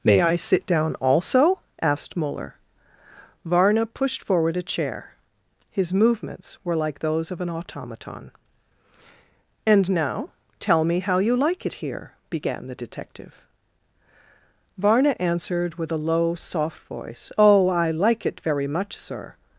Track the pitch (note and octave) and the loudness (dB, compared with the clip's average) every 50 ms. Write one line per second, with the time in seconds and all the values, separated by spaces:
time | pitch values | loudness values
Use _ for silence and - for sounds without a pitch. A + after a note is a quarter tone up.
0 | _ G#3 G3+ F#3+ F3 E3 E3+ E3+ - - G3 - - - F3 D#3 D#3 D#3+ - - | _ 6 6 6 6 4 2 0 2 2 0 0 2 0 0 0 0 -2 -4 -2
1 | B2 C3 C3+ E3 - - - B3+ C#4+ F4 F#4+ - _ _ _ - - D3+ D3 C#3 | 2 2 2 2 2 2 2 4 4 4 2 -2 _ _ _ -2 0 0 0 -2
2 | - - - F3 D#3 C#3+ C#3 - - - - _ _ _ _ _ _ _ _ _ | -4 -8 -6 -4 -4 -4 -4 -8 -10 -10 -14 _ _ _ _ _ _ _ _ _
3 | _ - - - - - _ _ _ E3 F3 F3 F#3 G3+ G#3+ A3 A3+ A3+ _ - | _ -20 -20 -20 -20 -20 _ _ _ 0 2 2 4 4 2 2 0 -2 _ -4
4 | C4+ C4+ - - - - F#3+ E3+ D#3+ E3 D#3+ F3+ F3+ - - - D#3 C3 A2+ - | -4 -4 -4 -8 -2 0 0 2 2 0 -2 -4 -6 -4 -4 -4 -4 -4 -4 -8
5 | - - _ _ _ _ _ _ _ _ _ _ _ _ _ G3+ F#3 D#3+ F3+ F#3+ | -12 -16 _ _ _ _ _ _ _ _ _ _ _ _ _ -2 -2 0 2 4
6 | G#3+ A#3+ A#3 - - C#3+ - - - - - _ _ F3 E3+ D#3+ D#3 D#3 D3+ - | 4 4 2 0 -4 -10 -10 -12 -14 -18 -20 _ _ -2 -2 0 -2 -2 -4 -4
7 | - D#3 D#3 D#3+ D#3+ - F3+ D#3+ F3+ F3 E3+ E3 E3+ - - C#3+ C3+ B2 A2+ - | -2 -2 0 0 -2 -4 -6 -6 -6 -6 -4 -6 -8 -8 -10 -10 -10 -10 -12 -12
8 | - - - - - C3 _ _ _ _ _ _ _ _ _ _ _ _ _ _ | -12 -12 -12 -12 -14 -18 _ _ _ _ _ _ _ _ _ _ _ _ _ _
9 | - - - _ _ _ _ _ _ _ _ _ _ A3 G#3+ G3+ F#3+ F3 F#3+ E3+ | -20 -20 -20 _ _ _ _ _ _ _ _ _ _ 4 4 4 4 2 0 0
10 | D3+ B2+ G#2+ D#3+ C#4 - _ _ _ _ _ _ - - F3 D#3+ D#3+ E3 E3+ F3+ | 0 0 -2 -4 -6 -8 _ _ _ _ _ _ 0 2 2 4 4 2 0 0
11 | F3 G3 F#3 F#3 G3+ A3+ B3 A#3+ C4+ D#4+ F#4 _ - E3+ - - - C#3 A#2 G#2 | 0 0 0 2 2 2 0 0 0 -2 -2 _ -6 -8 -8 -6 -8 -8 -8 -8
12 | - - _ _ _ _ F3 D3+ - C#3+ B2+ G#2 B2 C3 B2 - B2 - - - | -12 -14 _ _ _ _ -8 -4 -4 -4 -6 -6 -8 -12 -10 -10 -10 -10 -10 -12
13 | - _ _ - - - - - _ _ _ _ _ _ _ _ _ _ _ _ | -12 _ _ -18 -18 -18 -18 -20 _ _ _ _ _ _ _ _ _ _ _ _
14 | _ _ _ _ _ _ _ _ _ _ _ _ _ _ _ - F3+ G#3 A3 B3 | _ _ _ _ _ _ _ _ _ _ _ _ _ _ _ 0 2 4 4 4
15 | C#4 D4 B3+ - F3+ F3 E3+ E3+ - - F3+ F3 F3 F3 E3 E3+ E3 D#3 D#3+ D#3 | 4 2 2 0 0 0 0 -2 -2 -4 -4 -2 -2 -4 -4 -6 -4 -4 -2 -2
16 | D3+ D#3+ E3 E3 E3+ E3 E3+ E3+ - - - E3+ D3+ E3 - - _ _ - B2 | 0 0 2 2 2 0 -2 -4 -8 -6 -2 -2 -2 -2 -4 -12 _ _ -10 -10
17 | B2 - A#2+ - - - - - G#3+ G#3 G3+ G3 F#3 F#3 F3+ F3 E3+ E3 D#3+ D#3 | -10 -10 -12 -12 -16 -6 2 6 6 8 8 6 4 4 2 2 0 0 0 2
18 | F#3 A3+ A#3 A#3 - D3+ - - - E3 D3 C#3+ C#3 C#3 C#3+ E3+ G3+ - - - | 2 2 0 2 -2 -4 -4 -2 -2 -2 0 0 -2 -2 -2 -4 -4 -6 -8 -12
19 | - - C3+ A2 - - - _ _ _ _ | -10 -8 -8 -10 -10 -12 -16 _ _ _ _